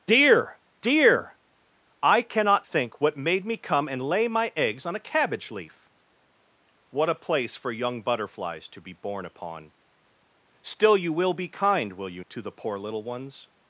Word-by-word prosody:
Dear! 290 - +6 0.2
dear! 290 +6 +5 0.7
I - - +6
cannot 215 -4 +2
think 120 +2 -3
what 150 0 +1
made 175 +8 0
me 230 0 -4
come 150 -6 -1
and 130 -1 -6
lay 185 - +1
my 225 0 -1
eggs 125 +5 -1
on 170 - -5
a - - -5
cabbage 305 +7 -2
leaf! - - -14 1.0
What 155 +2 -1
a 165 - +1
place 125 -7 -3
for 125 - -6
young 125 +1 -5
butterflies 120 +2 -5
to - - -19
be 95 - -16
born 95 +2 -9
upon! 80 -3 -14 0.9
Still 215 -1 +4
you 170 -4 -3
will 180 +3 +1
be 180 +1 -7
kind, 195 - 0
will 95 +1 -9
you 90 0 -13
to - - -11
the - - -10
poor 100 - -8
little 105 +2 -8
ones? 125 +4 -11
150 Hz, 170 wpm, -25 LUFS, -, 1.0 s, Dear